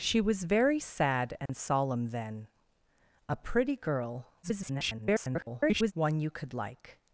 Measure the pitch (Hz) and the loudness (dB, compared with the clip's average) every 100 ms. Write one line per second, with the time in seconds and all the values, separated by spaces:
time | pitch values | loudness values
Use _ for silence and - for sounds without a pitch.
0 | - 226 208 202 170 208 269 302 - - | 2 2 2 0 2 4 6 2 -4 0
1 | 143 131 123 - 143 131 - 135 135 120 | 2 2 0 -4 -8 -8 0 2 2 0
2 | 117 117 110 110 107 _ _ _ _ _ | -2 -4 -6 -10 -14 _ _ _ _ _
3 | _ _ - 143 - 233 262 269 - 135 | _ _ -8 -6 0 2 2 0 0 -2
4 | 120 120 - _ 175 202 196 139 - 220 | -2 -8 -12 _ -6 -6 -2 -2 -4 -2
5 | 214 208 - 127 - 117 302 - 220 165 | 0 0 0 -4 -4 0 2 4 2 2
6 | 151 156 156 - 135 123 104 123 - - | 2 2 -2 -4 -8 -6 -6 -8 -20 -20
7 | _ | _